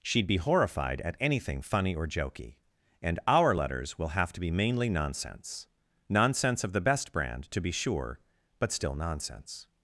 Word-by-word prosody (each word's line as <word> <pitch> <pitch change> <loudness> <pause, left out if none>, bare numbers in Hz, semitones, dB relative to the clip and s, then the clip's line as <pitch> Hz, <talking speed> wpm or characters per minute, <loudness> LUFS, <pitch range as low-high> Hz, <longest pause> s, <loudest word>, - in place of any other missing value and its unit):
She'd 115 -5 +2
be 100 - +3
horrified 85 - +1
at 85 - -5
anything 130 - 0
funny 95 +4 0
or 80 +1 -3
jokey 75 - -6 0.5
and 85 0 -1
our - - +7
letters 65 -2 -3
will 80 - -3
have 90 +1 0
to - - -12
be 85 -2 -3
mainly 120 +6 +2
nonsense 75 -7 -4 0.4
nonsense 125 +3 +4
of 100 -2 -4
the 105 - +1
best 140 +5 +2
brand, 65 +1 -4
to - - -2
be 90 - -2
sure, - - -2 0.4
but - - 0
still 65 - -1
nonsense." 80 -1 -7
90 Hz, 170 wpm, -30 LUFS, 80-115 Hz, 0.5 s, our